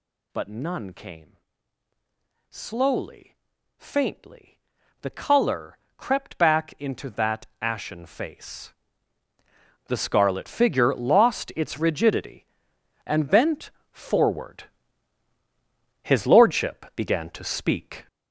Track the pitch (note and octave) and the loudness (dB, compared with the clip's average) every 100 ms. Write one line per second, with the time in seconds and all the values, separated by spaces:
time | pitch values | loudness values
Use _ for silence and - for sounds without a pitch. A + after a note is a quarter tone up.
0 | _ _ _ A2+ G2 G#2+ D#3 F3 G2 F2+ | _ _ _ -8 -6 -6 -6 -6 -10 -12
1 | G2+ D#2+ D#2 _ _ _ _ _ _ _ | -16 -16 -20 _ _ _ _ _ _ _
2 | _ _ _ _ _ - - A#3 C4+ A#3 | _ _ _ _ _ -16 -10 -2 0 0
3 | F2+ C2 - _ _ _ _ _ - C#4+ | -4 -14 -20 _ _ _ _ _ -6 -2
4 | B3 - - - _ _ _ _ _ _ | -2 -6 -20 -20 _ _ _ _ _ _
5 | C3+ - - C#4+ D#3+ F2 D#2+ - _ _ | -10 -10 2 4 4 -2 -6 -20 _ _
6 | - C4+ - - E3 D#3 - - C#3+ C3 | -2 -2 -2 2 4 4 -2 -8 -8 -6
7 | C3 G#2 A2 A2 - _ A2+ A2 - F2 | -8 -2 -2 -2 -10 _ -6 -6 -10 -12
8 | E2+ - F2+ - - - - _ _ _ | -14 -10 -10 -10 -16 -16 -18 _ _ _
9 | _ _ _ _ _ _ _ _ _ B2 | _ _ _ _ _ _ _ _ _ -4
10 | - A2 G2+ F#2+ - - A#3 C3 B2 B2 | 0 2 4 0 -8 0 2 4 2 0
11 | B2 E3+ A#3 - - - D#3 - E3 D3 | 2 4 4 0 -10 -6 -6 0 -2 4
12 | A3+ A2 B1+ A#1+ _ _ _ _ _ _ | 2 2 -4 -18 _ _ _ _ _ _
13 | - D#3 C#3+ G#3 D4+ D#4 - _ _ - | -2 0 4 4 4 -2 -8 _ _ -20
14 | - F#3+ C3 D#2+ A1+ - - _ _ _ | -2 2 2 2 -10 -16 -20 _ _ _
15 | _ _ _ _ _ _ _ _ _ _ | _ _ _ _ _ _ _ _ _ _
16 | - B2+ B2 G3 A3 - F2 - - - | 0 2 6 8 8 4 -4 -8 -14 -8
17 | G2+ F#2 E2 - F2+ - - G2 _ - | -2 -2 -2 -10 -10 -4 -2 -2 _ -18
18 | - _ _ | -18 _ _